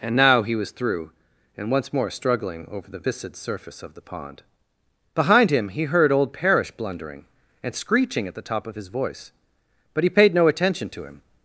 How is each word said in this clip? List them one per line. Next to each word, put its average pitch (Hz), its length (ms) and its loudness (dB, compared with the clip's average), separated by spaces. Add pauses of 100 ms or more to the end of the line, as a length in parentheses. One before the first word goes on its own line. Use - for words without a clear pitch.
And 117 160 -2
now 131 280 6
he 113 120 -2
was 104 160 -4
through, 90 400 -6 (460)
and 104 120 -6
once 131 220 0
more 120 180 0
struggling 98 640 -2
over 98 180 -10
the 87 140 -12
viscid 98 340 -6
surface - 460 -10
of 78 140 -14
the - 60 -18
pond. 71 420 -12 (720)
Behind 196 340 4
him 113 200 0
he 139 160 -4
heard 151 260 4
old 139 220 2
Parrish 170 360 0
blundering, 80 560 -8 (380)
and 123 100 -6
screeching 233 540 0
at 87 80 -10
the - 80 -12
top 110 240 -4
of 107 100 -10
his 101 120 -10
voice, 104 440 -6 (600)
but 156 100 0
he 180 60 2
paid 208 240 6
no 170 140 6
attention 175 420 0
to 80 160 -12
him. 71 160 -18 (220)